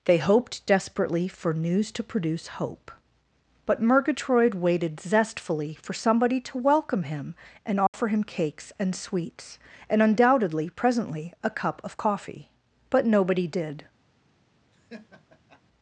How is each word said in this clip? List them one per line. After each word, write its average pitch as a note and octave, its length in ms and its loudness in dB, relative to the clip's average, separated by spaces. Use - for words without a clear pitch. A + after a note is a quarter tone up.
They F3+ 120 6
hoped G3 480 2
desperately F3+ 600 0
for F3 260 -4
news E3+ 400 0
to A3 100 -8
produce E3 440 -4
hope. - 440 -10
But - 160 0
Murgatroyd A#3+ 720 2
waited E3+ 440 0
zestfully E3 800 -2
for - 120 -10
somebody A#3+ 480 2
to - 160 -12
welcome C4+ 460 0
him C#3+ 320 -8
and G3 140 -2
offer G3 280 -2
him G#3+ 160 0
cakes - 560 -6
and F#3 160 -2
sweets, - 640 -8
and G#3+ 120 2
undoubtedly A3 680 4
presently F3 640 -2
a A3 60 -2
cup - 340 -6
of - 140 -12
coffee. - 520 -6
But C4 160 2
nobody F#3+ 420 2
did. D#3 380 -6